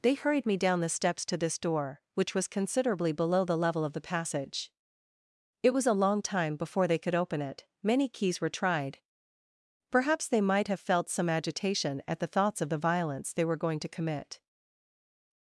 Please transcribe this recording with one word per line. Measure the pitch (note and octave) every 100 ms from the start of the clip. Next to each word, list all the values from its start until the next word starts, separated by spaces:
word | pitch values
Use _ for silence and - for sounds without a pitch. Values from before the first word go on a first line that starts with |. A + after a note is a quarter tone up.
They | A#3+
hurried | C#4 D4 D4 A#3
me | F#3+
down | F#3 F3+
the | E3
steps | - F3+ E3+
to | - E3+
this | E3 -
door, | F3 D#3 C#3+ C3+ _
which | - F#3+
was | F#3+ F3+
considerably | G3+ G3 B3+ B3+ F3 E3+
below | D3+ E3 F3+
the | F3 E3
level | E3+ E3
of | D#3
the | D#3
passage. | - F3 E3 D3 C#3 - - _ _ _ _ _ _ _ _ _
It | B3+
was | C4
a | B3 G3
long | F#3+ G#3
time | - G3 D#3
before | D3+ E3 G3 F3+
they | D#3+
could | -
open | E3+ F3+ D3
it; | C#3 - - _
many | G3+ B3+ C#4
keys | - F#3+ F3
were | D#3+
tried; | - F#3+ E3 C#3 - _ _ _ _ _ _ _ _ _
perhaps | B3+ C4 D#4+ -
they | A3+
might | G3 G3 G#3
have | F#3+
felt | - F3+ -
some | - F3
agitation | D#3+ D#3+ - G3 G3+ D3 C#3 -
at | E3
the |
thoughts | E3 G3 G#3 -
of | D3+
the | D#3
violence | E3 F3 E3 C3+ -
they | -
were | E3 D#3+
going | E3 D#3
to | -
commit. | - D#3+ D3 - - _ _ _ _ _ _ _ _ _ _